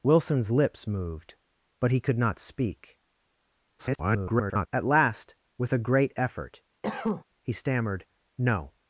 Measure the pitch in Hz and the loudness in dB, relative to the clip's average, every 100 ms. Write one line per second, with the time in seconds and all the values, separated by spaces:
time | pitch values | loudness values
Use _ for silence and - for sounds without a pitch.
0 | 127 160 - 143 107 123 143 - - 101 | 6 4 4 0 2 2 2 0 -6 -4
1 | 87 80 - - _ _ _ _ 123 127 | -4 -8 -14 -20 _ _ _ _ 0 2
2 | - 120 117 - - - 117 85 - _ | 0 2 0 0 -8 -2 -4 -4 -18 _
3 | _ _ _ _ _ _ _ _ - - | _ _ _ _ _ _ _ _ -8 -4
4 | 87 107 92 113 101 101 90 123 107 151 | 0 0 0 0 0 -4 -2 -2 2 4
5 | 135 110 - _ _ - 123 127 110 135 | 4 0 -14 _ _ -8 -2 -2 2 2
6 | 139 - 127 - 64 - _ _ 214 - | 2 -2 -4 -6 -14 -16 _ _ -8 -4
7 | 226 170 - _ - 113 139 127 110 95 | -4 -4 -10 _ -8 -4 -2 -2 -2 -4
8 | - _ _ - 123 101 69 _ | -8 _ _ -2 0 0 -4 _